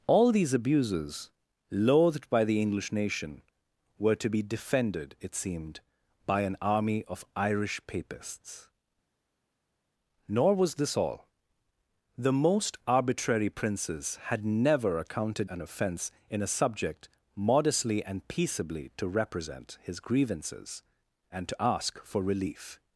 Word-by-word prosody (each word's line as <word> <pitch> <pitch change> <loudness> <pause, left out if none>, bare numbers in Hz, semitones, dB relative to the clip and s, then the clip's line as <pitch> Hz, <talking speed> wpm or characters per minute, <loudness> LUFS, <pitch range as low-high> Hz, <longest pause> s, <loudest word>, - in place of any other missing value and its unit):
All 240 +3 +8
these 180 - +3
abuses, 115 - 0 0.4
loathed 150 - +4
by 115 -3 +5
the 110 0 +2
English 100 -2 -1
nation, 100 -10 -3 0.6
were 110 +1 +4
to 120 - -2
be 110 0 +1
defended, 105 - -2
it - - -10
seemed, 80 -4 -5 0.5
by 100 +1 +2
an 95 -1 -2
army 110 +2 +1
of - - -10
Irish 105 +1 0
Papists. - - -10 1.6
Nor 150 - +5
was 185 -6 +2
this 145 0 -1
all. - - -2 0.9
The 130 +2 +2
most 170 +10 +3
arbitrary 125 -3 +2
princes 90 -9 -3
had 110 -2 -2
never 110 - +3
accounted 110 +1 -4
an 90 -1 -8
offence 90 -3 -4 0.2
in 105 - -3
a 100 - -2
subject 110 +2 -1 0.3
modestly 115 -1 +3
and 95 -1 -9
peaceably 80 - -3
to - - -3
represent 90 - -4
his 90 -2 -9
grievances 120 - -2 0.5
and 90 -1 -8
to - - -5
ask - - 0
for 100 - -3
relief. 95 0 -4
105 Hz, 125 wpm, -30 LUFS, 95-130 Hz, 1.6 s, All